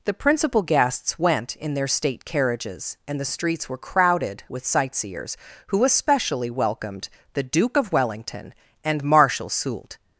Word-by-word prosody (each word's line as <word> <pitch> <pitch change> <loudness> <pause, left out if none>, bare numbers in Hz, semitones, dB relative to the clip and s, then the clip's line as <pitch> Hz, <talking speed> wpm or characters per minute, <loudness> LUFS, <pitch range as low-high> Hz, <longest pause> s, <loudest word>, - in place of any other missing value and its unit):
The 205 - -1
principal 285 -4 +2
guests 140 -6 +1
went 160 -9 +1
in 150 -1 -5
their 135 0 -1
state 135 -1 -1
carriages, 120 - -3
and 145 0 -5
the 140 - -4
streets 165 +3 -2
were 130 - -6
crowded 175 - +1
with 125 0 -9
sightseers 130 -8 -2 0.3
who 200 +6 +2
especially 260 - +2
welcomed 105 -5 -3 0.2
the 140 - -2
Duke 170 - +1
of 250 -9 +1
Wellington 110 -3 -2 0.3
and 155 -1 -1
Marshal 150 -3 +5
Soult. - - -4
145 Hz, 145 wpm, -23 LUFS, 125-175 Hz, 0.3 s, Marshal